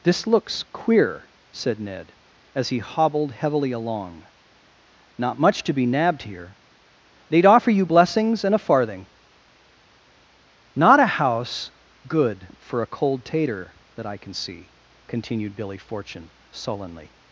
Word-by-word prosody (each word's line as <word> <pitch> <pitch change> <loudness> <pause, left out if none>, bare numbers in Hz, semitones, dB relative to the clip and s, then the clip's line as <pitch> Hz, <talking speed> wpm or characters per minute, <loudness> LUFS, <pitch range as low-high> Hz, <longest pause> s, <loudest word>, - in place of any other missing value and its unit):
This 175 +1 +1
looks 225 -2 +1
queer," 230 -2 0 0.2
said 110 -3 -4
Ned, 100 -3 -12 0.4
as 130 -3 -2
he 125 - -2
hobbled 150 +4 -1
heavily 145 +2 -2
along. 110 -8 -8 0.9
"Not - - -4
much - - +3
to - - -2
be 130 -2 0
nabbed 150 +6 +1
here. 95 -2 -15 0.7
They'd 170 +4 +5
offer 235 +4 +8
you 195 -3 +3
blessings 190 +6 +3
and 195 +2 +2
a - - +4
farthing."" 110 - 0 1.7
Not - - +8
a - - +7
house 115 +1 -2 0.3
good 115 -12 -1
for 120 -2 -5
a - - -4
cold 135 -3 -3
tater, 145 - -4 0.2
that 115 - -10
I 100 0 -9
can 100 0 -17
see," - - -9 0.4
continued 110 -3 -6
Billy 100 -3 -9
Fortune, 95 -5 -13 0.2
sullenly. 85 -6 -11
120 Hz, 135 wpm, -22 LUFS, 100-160 Hz, 1.7 s, offer